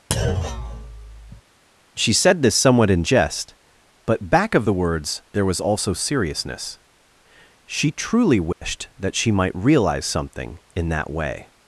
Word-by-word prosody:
She 110 - +2
said 180 - +5
this 110 -5 +4
somewhat 120 -5 +6
in 85 -4 +2
jest, - - +1 0.5
but 115 +6 -2
back 180 +5 +3
of 160 - +3
the 110 - +2
words 85 -5 -3
there 100 -1 0
was 95 -2 -1
also 105 -1 -1
seriousness. 85 - -4 0.9
She 150 - -1
truly 225 - +2
wished 85 0 -6
that - - -5
she 115 - +2
might 95 -2 0
realize 140 - +2
something 70 -3 -6 0.2
in 85 -1 -3
that 75 -2 -4
way. - - -7
100 Hz, 135 wpm, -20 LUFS, 85-135 Hz, 0.9 s, somewhat